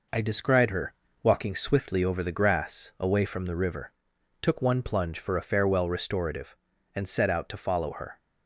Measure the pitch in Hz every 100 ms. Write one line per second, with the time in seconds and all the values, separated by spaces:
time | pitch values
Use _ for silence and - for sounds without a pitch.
0 | _ 117 110 107 - 131 117 95 69 _
1 | _ _ 113 101 107 92 - 139 - 95
2 | 90 90 87 82 104 85 - - - _
3 | 95 101 95 92 92 85 92 76 - _
4 | _ _ _ _ - - 127 127 - 101
5 | 85 82 - 90 - 101 98 95 87 87
6 | - 98 85 71 67 - _ _ _ -
7 | 98 - 101 85 - - - 90 76 -
8 | - - _ _